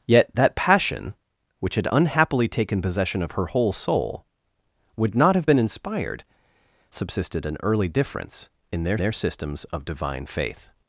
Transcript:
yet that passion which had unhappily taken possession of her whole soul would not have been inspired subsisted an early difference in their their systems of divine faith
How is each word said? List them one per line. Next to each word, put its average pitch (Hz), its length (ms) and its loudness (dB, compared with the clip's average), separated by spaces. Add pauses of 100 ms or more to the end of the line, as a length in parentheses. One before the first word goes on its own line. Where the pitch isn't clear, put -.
yet 117 280 6
that - 220 2
passion - 580 0 (460)
which - 160 -4
had 98 160 0
unhappily 143 560 2
taken 104 340 -2
possession 92 400 -2
of 85 120 -4
her 90 140 -2
whole 120 260 0
soul - 520 -2 (720)
would 110 200 0
not 165 200 6
have 175 120 2
been 143 140 6
inspired 113 680 -2 (680)
subsisted 87 520 -4
an 76 160 -4
early 104 260 2
difference - 640 -4 (220)
in 82 120 -2
their 95 140 0
their 98 140 0
systems - 540 -4
of - 200 -8
divine 71 420 -6
faith - 420 -6 (200)